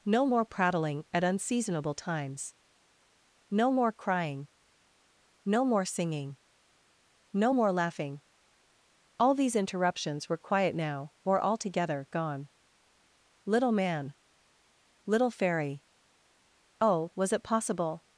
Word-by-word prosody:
No 230 +6 +4
more 240 -4 +3
prattling 165 -7 0
at 175 +1 +2
unseasonable 185 - 0
times 140 -3 -6 1.0
no 230 +5 +4
more 250 -3 +3
crying 170 -9 -3 1.0
no 215 +5 +3
more 215 -7 +3
singing 150 -7 -4 1.0
no 220 +6 +4
more 225 -7 +4
laughing; 165 -5 -2 1.0
all 255 +4 +6
these 265 -4 +1
interruptions 180 -7 -1
were 165 - -1
quiet 195 +1 +1
now, 150 -3 -5
or 190 0 +3
altogether 175 -9 -1
gone 145 -4 -4 1.0
'Little 235 +4 +3
man! 165 -9 -1 0.9
little 230 +4 +3
Fairy! 160 -9 -1 1.0
Oh, 180 -7 +3
was 190 +2 0
it 215 - +1
possible!' 175 -8 -1
180 Hz, 105 wpm, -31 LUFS, 155-220 Hz, 1.0 s, all